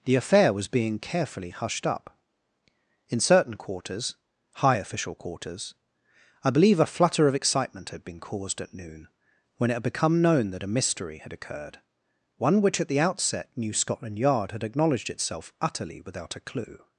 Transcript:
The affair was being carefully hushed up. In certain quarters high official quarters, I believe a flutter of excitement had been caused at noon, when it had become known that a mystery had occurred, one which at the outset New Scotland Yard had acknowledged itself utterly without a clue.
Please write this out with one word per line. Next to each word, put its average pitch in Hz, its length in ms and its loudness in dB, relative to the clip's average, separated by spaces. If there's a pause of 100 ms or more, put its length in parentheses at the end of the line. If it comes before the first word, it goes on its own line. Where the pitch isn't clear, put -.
The 131 100 4
affair 170 360 6
was 101 160 -2
being 113 300 0
carefully 101 540 -4
hushed - 340 -6
up. - 320 -6 (920)
In 120 100 -2
certain 147 360 4
quarters 95 600 -8 (400)
high 131 220 4
official - 380 -8
quarters, 87 600 -12 (680)
I 139 60 4
believe 165 320 6
a 147 40 8
flutter 165 400 4
of 135 100 4
excitement 127 560 -2
had - 140 -12
been 85 140 -12
caused 98 420 -8
at - 140 -10
noon, 80 320 -14 (520)
when 120 120 2
it 120 40 0
had 117 100 -6
become 160 360 2
known 156 300 4
that 90 140 -8
a 101 120 -2
mystery 87 420 -2
had - 140 -16
occurred, - 460 -12 (580)
one 165 240 2
which 196 200 2
at 170 80 -2
the 139 100 2
outset 147 560 0
New 110 180 -4
Scotland 107 460 -4
Yard 120 320 2
had 107 140 -6
acknowledged 131 440 0
itself - 520 -8
utterly 123 400 -6
without 85 340 -12
a - 60 -12
clue. - 440 -10 (140)